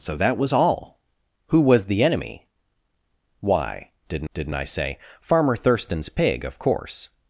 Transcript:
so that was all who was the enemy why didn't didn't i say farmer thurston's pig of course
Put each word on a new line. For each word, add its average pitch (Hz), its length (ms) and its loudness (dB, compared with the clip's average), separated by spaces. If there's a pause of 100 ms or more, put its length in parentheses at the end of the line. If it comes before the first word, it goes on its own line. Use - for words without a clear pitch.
so 80 140 -6
that 101 240 0
was 131 120 0
all 143 480 0 (500)
who 160 120 6
was 127 240 4
the 98 160 0
enemy 120 460 -2 (920)
why 67 520 -2 (180)
didn't 78 260 -6
didn't 76 200 -6
i 69 100 -4
say 69 340 -2 (220)
farmer 156 340 2
thurston's 113 540 0
pig 98 360 -2
of - 140 -10
course - 520 -4 (200)